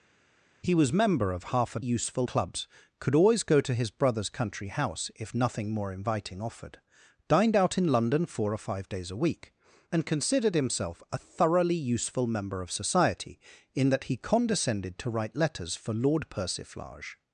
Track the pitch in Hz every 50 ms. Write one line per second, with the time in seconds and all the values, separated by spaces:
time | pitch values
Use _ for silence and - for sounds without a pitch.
0 | _ _ _ _ _ _ _ _ _ _ _ _ - 180 180 165 151 117 139 190
1 | 226 220 180 127 104 95 92 90 - - - 127 117 - - 120 127 120 120 110
2 | - - - 131 123 - - 123 95 87 - - - _ - - - _ _ _
3 | - 131 123 151 180 214 233 208 - - 156 143 131 - 123 113 127 107 _ _
4 | 143 127 113 110 98 - - - 120 101 - - 104 101 - 147 143 110 82 -
5 | - - - - 110 - - 120 127 117 - - 104 104 110 107 101 98 95 95
6 | 98 113 110 107 - - 92 92 110 117 - - - - - - _ _ _ _
7 | - _ _ _ _ _ 143 175 220 233 208 208 185 180 - 190 180 165 131 117
8 | 117 117 131 156 170 - - - 110 104 110 104 - - 101 98 98 _ 107 92
9 | 90 90 95 110 160 165 - _ - - _ _ _ _ - _ _ _ - 165
10 | 156 - 165 147 - - 269 269 220 220 170 156 135 117 - - 98 85 87 -
11 | - _ - - - - - - 180 160 170 180 175 175 175 170 143 120 120 110
12 | - - - 131 123 117 113 107 98 98 101 92 92 87 - - 101 - - 180
13 | 165 120 90 - - - - _ _ - - - _ _ _ 143 131 135 131 127
14 | - - 131 - - - 214 233 240 220 214 - - 135 110 101 92 90 92 -
15 | - 123 110 113 110 110 - 139 165 147 _ - 85 82 - - - - 107 110
16 | 120 143 156 160 135 _ - 110 92 85 - - - - - - - 67 65 73
17 | - - - _ _ _